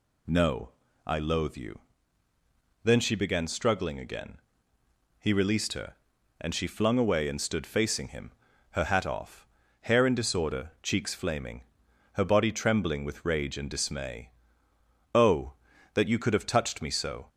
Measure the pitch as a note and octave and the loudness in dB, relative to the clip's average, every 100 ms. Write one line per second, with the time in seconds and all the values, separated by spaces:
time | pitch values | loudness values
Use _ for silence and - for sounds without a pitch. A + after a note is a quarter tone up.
0 | _ _ - E2+ E2 A#1 A1+ _ _ _ | _ _ 0 4 4 0 -8 _ _ _
1 | - D#2 D2+ D#2+ D2+ C#2 A1+ - _ _ | -4 -4 0 0 0 -6 -14 -14 _ _
2 | _ _ _ _ _ _ _ _ A2 A#2 | _ _ _ _ _ _ _ _ 2 4
3 | - G#2+ F#2+ F2+ E2 - A#2+ G2 F2 C#2 | 2 -2 0 0 -2 0 0 0 -2 -6
4 | B1+ A1 - - _ _ _ _ _ _ | -8 -10 -10 -18 _ _ _ _ _ _
5 | _ _ G#2+ G2 F#2+ G#2+ - - G#1 - | _ _ 0 2 2 2 -2 -6 -10 -16
6 | _ _ _ _ E2+ - F2 - G#2+ B2 | _ _ _ _ -6 -4 -6 0 0 2
7 | A2+ E2 D2 C#2+ - E2 - G#2+ A2 - | 2 2 0 -4 -4 -6 -2 -2 0 -4
8 | C2+ - A1 _ _ _ _ - D#2+ F#2+ | -8 -12 -16 _ _ _ _ -4 0 0
9 | E2+ A#1 - - _ _ _ _ - A#2 | 0 -6 -10 -20 _ _ _ _ 2 4
10 | C3 A#2+ A2+ F#2 D#2 C2+ D#2+ _ - G2+ | 6 2 0 -2 -2 -4 -8 _ -2 -2
11 | - - F2+ D2+ B1+ A#1 - _ _ _ | -2 -6 -4 -4 -8 -12 -18 _ _ _
12 | _ - F#2 G#2 A2 G#2+ A2+ A2 F2 D2 | _ -2 4 4 4 0 2 2 2 -2
13 | C#2+ - E2+ D#2+ C#2+ C#2 C#2 C#2+ - C#2+ | -4 -4 -2 0 -2 -6 -8 -6 -6 -6
14 | C2 A#1 - _ _ _ _ _ _ _ | -8 -10 -16 _ _ _ _ _ _ _
15 | _ A#2 A2+ D#2 C2 - _ _ _ - | _ 4 6 4 -2 -16 _ _ _ 0
16 | G2+ A#2 A#2+ G2+ - A#2 - - D2+ - | 2 2 2 0 2 0 0 -8 -6 -4
17 | D2+ A#1+ - | -6 -8 -12